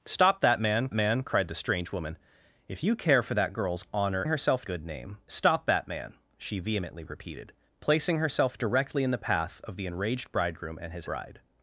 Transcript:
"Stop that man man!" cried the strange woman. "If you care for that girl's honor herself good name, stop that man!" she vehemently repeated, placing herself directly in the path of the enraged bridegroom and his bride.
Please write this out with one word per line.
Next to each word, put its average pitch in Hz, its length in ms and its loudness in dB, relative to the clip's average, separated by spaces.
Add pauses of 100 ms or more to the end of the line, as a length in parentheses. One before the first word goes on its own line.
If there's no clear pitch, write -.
"Stop - 360 4
that 120 180 6
man 110 340 2
man!" 110 300 2
cried 98 240 0
the - 80 -6
strange 90 380 -2
woman. 80 240 -4 (500)
"If - 160 -8
you 220 140 2
care 135 260 4
for 117 120 -4
that 95 180 2
girl's 92 420 -2
honor 98 320 0
herself 147 400 0
good 85 220 -6
name, 78 400 -10
stop 165 380 2
that 92 240 2
man!" 71 240 -6 (240)
she - 240 -4
vehemently 87 440 -2
repeated, - 500 -12 (260)
placing 156 380 2
herself 147 400 0
directly 131 440 0
in 131 100 2
the 120 60 0
path 85 460 -2
of 92 140 -8
the 98 80 -4
enraged 101 440 -4
bridegroom 82 480 -2
and 85 140 -10
his 85 140 -8
bride. 65 360 -8 (220)